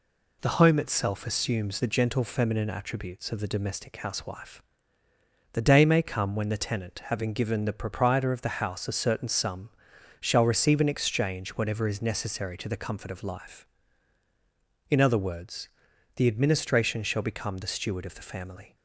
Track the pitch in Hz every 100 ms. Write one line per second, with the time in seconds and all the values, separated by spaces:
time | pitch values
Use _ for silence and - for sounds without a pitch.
0 | _ _ _ _ 123 - 165 151 - -
1 | 113 95 - - - 113 104 - 120 -
2 | 123 135 117 - 117 110 107 95 - 107
3 | 90 90 - 104 104 104 101 - - -
4 | 101 - - - - - _ _ _ _
5 | _ _ _ _ _ - 117 139 151 160
6 | - 110 98 104 104 104 - 110 87 -
7 | - 107 110 107 110 113 107 101 110 -
8 | 123 135 131 127 117 - 104 90 - -
9 | - - 127 - 101 92 104 _ _ -
10 | - - - 127 117 113 - 147 147 -
11 | - - 98 92 92 - 107 107 110 98
12 | 113 104 110 - 95 87 104 104 - 104
13 | - 92 98 90 - - _ _ _ _
14 | _ _ _ _ _ _ _ _ _ 139
15 | 135 113 95 85 90 - - _ _ _
16 | _ - 120 107 143 151 - 120 110 -
17 | 104 113 107 - 107 95 98 - - 92
18 | 90 - - 98 92 90 - _